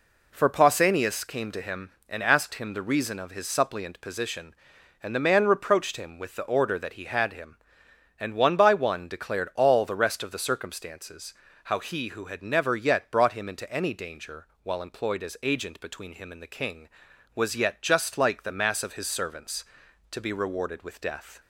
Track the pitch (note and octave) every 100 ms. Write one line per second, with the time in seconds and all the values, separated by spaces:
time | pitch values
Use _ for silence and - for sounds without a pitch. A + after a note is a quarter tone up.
0 | _ _ _ - C#3+ - D3 - F3 E3+
1 | A2 - - B2+ A2 G2+ G2+ F#2 F#2+ _
2 | _ G#2+ G#2 D3 - - A2 G2+ G2 C#3+
3 | A#2 G2+ F2+ F#2+ F2+ - C3+ A2 F2+ -
4 | G2+ F#2 A#2 - E2 _ _ - _ _
5 | G2+ B2 D#3 G3 G#3 G3 - G3+ - -
6 | F2 E2+ F#2 - - B2+ B2 F#2 E2+ -
7 | F2 A#2+ A2+ E2+ D#2+ D#2 _ _ _ _
8 | _ _ A2 G#2+ C3+ F3 G#3 G3+ B2 F2+
9 | F2 F#2+ - G2+ F2+ - C3+ B2 G#2 G2
10 | A2+ - G2+ F#2+ - - F#2 - E2+ D#2+
11 | - E2 - - _ _ - G2+ - E3
12 | A2+ G#2+ F#2 F#2+ G2+ D3+ C3 A#2 C3 A#2
13 | _ A2+ A#2+ A2+ G2+ F#2 - C3 F3 A2
14 | E2+ D#2+ - D#2 _ _ F#2+ F2+ F2 -
15 | A2+ G2 F2 - C3 C#3 F#2 D#2+ - -
16 | F#2+ E2+ F2+ E2+ E2+ - B2+ D#2+ D#2 _
17 | - _ _ - A2+ A#2 G#2+ - - E3
18 | - - B2+ G2+ G#2 F#2+ G#2+ G#2 G#2 -
19 | F#2+ - F2 D#2 - - - - - _
20 | _ - G#2+ G2+ G2 F#2 F2 E2+ E2+ -
21 | F2 D2 - -